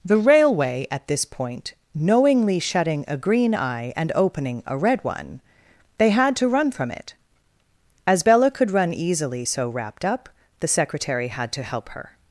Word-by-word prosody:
The 210 +3 +3
railway, 215 - +4
at 140 0 -7
this 145 -1 0
point, 125 -4 -9 0.2
knowingly 215 - +3
shutting 160 -4 -1
a 145 - -5
green 225 - +1
eye 125 - -4
and 160 +2 -3
opening 140 -11 -1
a 135 - -5
red 240 - +1
one, - - -8 0.6
they 220 0 +5
had 260 +5 +3
to 255 - +2
run 275 +2 +1
from 255 - -5
it. - - -13 0.9
As 185 -2 +4
Bella 230 +8 +6
could 255 -4 0
run 185 -3 +1
easily 155 -8 -3
so 120 0 -2
wrapped 115 -3 -8
up, - - -3 0.3
the - - -3
Secretary 125 0 -1
had 120 0 -7
to 135 - -4
help - - -8
her. - - -14
170 Hz, 170 wpm, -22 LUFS, -, 0.9 s, Bella